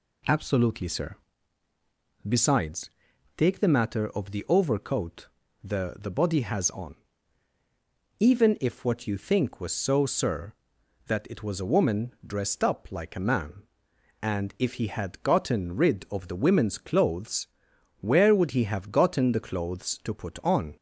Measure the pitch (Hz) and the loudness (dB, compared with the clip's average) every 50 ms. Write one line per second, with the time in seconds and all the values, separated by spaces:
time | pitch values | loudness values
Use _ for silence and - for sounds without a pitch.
0 | _ _ _ _ _ - 147 151 - - 139 123 120 117 110 - 90 87 - - | _ _ _ _ _ 0 0 0 2 0 2 4 4 2 2 -2 -6 -6 -4 -6
1 | 73 - - _ _ _ _ _ _ _ _ _ _ _ _ _ _ _ _ _ | -8 -8 -10 _ _ _ _ _ _ _ _ _ _ _ _ _ _ _ _ _
2 | _ _ _ _ - 104 113 113 - 151 143 117 85 78 82 - - - _ _ | _ _ _ _ -4 -2 0 2 2 2 2 2 0 -2 -8 -12 -14 -16 _ _
3 | _ _ _ _ _ _ _ - 156 180 190 - - 180 147 123 113 110 - 110 | _ _ _ _ _ _ _ 2 2 2 2 2 2 4 4 4 2 0 -2 -4
4 | 107 - - 104 98 98 101 101 - - 160 196 185 151 117 95 _ - 139 117 | -4 -2 -4 -6 -6 -4 -6 -6 0 2 2 2 4 2 0 -2 _ -2 -2 -2
5 | 87 82 _ - - _ _ _ _ _ _ _ - 95 104 95 92 90 - - | -2 -4 _ -16 -20 _ _ _ _ _ _ _ -6 -4 -2 -2 -2 -4 -6 -8
6 | 104 101 92 131 165 175 160 147 120 95 104 101 92 - - - 87 73 - _ | -8 -6 0 0 0 2 2 0 0 0 -4 -2 -2 -4 -6 -6 -12 -12 -14 _
7 | _ _ _ _ _ _ _ _ _ _ _ _ _ _ _ _ _ _ _ _ | _ _ _ _ _ _ _ _ _ _ _ _ _ _ _ _ _ _ _ _
8 | _ _ _ _ 208 247 254 247 233 220 208 - 135 120 - - - 123 117 - | _ _ _ _ 4 4 6 6 4 4 4 2 -2 -4 -4 -2 -2 -2 -2 -2
9 | - - 101 95 - - 196 202 143 110 - - 92 87 - - - - 135 143 | -4 -6 -6 -6 -2 0 2 2 2 0 -4 -8 -8 -6 -6 -4 -2 0 2 2
10 | 143 131 - - - 110 80 76 80 107 - _ _ _ _ _ _ _ _ _ | 0 0 -2 -2 -2 -2 -2 -2 -6 -12 -16 _ _ _ _ _ _ _ _ _
11 | _ - 113 104 - - 117 - - 104 98 92 92 95 135 196 190 123 104 104 | _ -4 -4 -4 -4 -8 -12 -8 -6 -6 -4 -4 -2 2 2 4 4 4 2 0
12 | 117 127 _ _ - - 101 101 98 - - _ 220 214 - - _ - 104 87 | -2 -6 _ _ -12 -6 -4 -4 -4 -4 -2 _ 0 0 0 -2 _ -10 -10 -10
13 | 82 - - 92 92 110 127 101 76 73 - 101 - _ _ _ _ _ _ _ | -10 -8 -8 -4 -2 0 0 -2 -2 -8 -14 -18 -20 _ _ _ _ _ _ _
14 | _ _ _ _ - 110 104 101 98 98 - _ 127 120 - - 117 98 - 117 | _ _ _ _ -4 -4 -2 -2 -4 -6 -4 _ -4 -4 -2 -4 -4 -4 -4 -6
15 | 101 92 - _ _ 135 156 185 - - 131 104 90 85 87 107 165 - 120 95 | -6 -6 -10 _ _ 2 2 2 2 0 -2 -2 -2 -4 -2 2 2 2 2 0
16 | - _ 104 98 92 87 90 90 113 175 202 170 120 101 - - _ - - 185 | -6 _ -8 -8 -6 -6 -6 0 2 4 4 4 2 0 -2 -6 _ -2 2 2
17 | 180 98 82 90 107 - - - - _ _ _ _ _ _ _ _ _ _ _ | 2 2 0 -4 -8 -8 -8 -8 -8 _ _ _ _ _ _ _ _ _ _ _
18 | - 101 127 170 202 214 214 196 175 139 - 123 117 98 110 98 95 101 101 139 | -2 2 4 6 6 6 6 4 2 2 2 0 0 0 -2 -4 -4 0 2 4
19 | 170 180 - 147 127 127 113 107 - - - 90 85 87 90 92 - - - - | 4 4 4 2 2 2 2 0 -2 -2 -4 -4 -2 -4 -6 -6 -6 -10 -10 -6
20 | _ - 107 - - 85 - - - 170 185 139 85 76 73 _ | _ -6 -6 -6 -8 -12 -10 -4 0 0 0 0 0 -4 -10 _